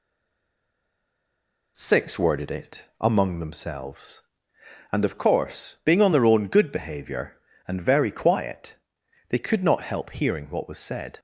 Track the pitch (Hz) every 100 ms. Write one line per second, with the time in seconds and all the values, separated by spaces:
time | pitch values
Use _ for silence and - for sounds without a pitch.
0 | _ _ _ _ _ _ _ _ _ _
1 | _ _ _ _ _ _ _ - - 180
2 | - - 85 73 71 73 - - - _
3 | 120 107 95 87 80 - 85 69 67 69
4 | - - _ _ _ _ - - _ 107
5 | 101 - 226 117 67 - - - - 180
6 | 202 151 117 110 101 202 156 - 80 73
7 | 71 64 69 _ _ _ - 92 90 143
8 | 120 - 165 156 60 - - _ _ _
9 | _ _ _ 117 - 214 180 131 - 92
10 | - - 139 80 73 80 - 78 - 123
11 | 64 -